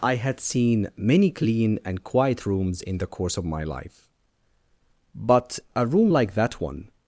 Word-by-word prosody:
I 125 - +3
had 130 +2 -3
seen 120 -5 +1
many 170 - +5
clean 115 -7 0
and 95 0 -6
quiet 130 -1 +1
rooms 95 -2 -2
in 95 0 -6
the 95 - -4
course 90 +1 -5
of 100 - -4
my 80 -1 -5
life, 80 0 -11 1.1
but 125 +2 +2 0.2
a 120 +1 +2
room 200 - +4
like 120 - +3
that 110 +1 -1
one - - -8
115 Hz, 170 wpm, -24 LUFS, 95-125 Hz, 1.1 s, many